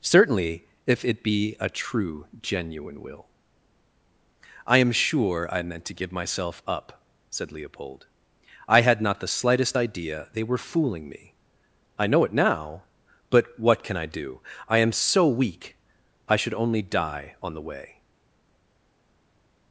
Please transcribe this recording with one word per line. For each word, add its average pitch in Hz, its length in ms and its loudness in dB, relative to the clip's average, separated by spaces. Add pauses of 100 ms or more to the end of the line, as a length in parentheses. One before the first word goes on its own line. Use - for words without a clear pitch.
"Certainly, 104 640 4 (220)
if 123 180 0
it 117 180 -2
be 107 360 0
a 98 100 -4
true, 82 580 -6 (140)
genuine 78 600 -6
will." - 280 -16 (1400)
"I 127 140 6
am 123 120 4
sure 95 640 0
I 90 80 0
meant 85 240 -8
to - 80 -12
give 90 180 -8
myself 90 540 -6
up," - 400 -8 (240)
said 80 220 -8
Leopold. 71 560 -14 (600)
"I 117 140 8
had 120 180 4
not 107 200 0
the 92 80 -6
slightest 123 500 0
idea 85 560 -4
they 110 120 -6
were 123 140 -4
fooling 98 520 -4
me. - 260 -20 (600)
I 104 100 0
know 143 160 4
it - 80 0
now, 90 540 -2 (440)
but 120 300 2
what 113 240 4
can 95 140 -4
I 80 80 -4
do? 76 360 -10 (280)
I 113 80 4
am 113 160 4
so - 340 2
weak, 117 480 -2 (540)
I 107 80 6
should 107 160 -4
only 113 280 0
die 80 640 -4
on 85 100 -8
the 78 140 -10
way." 69 300 -14 (1700)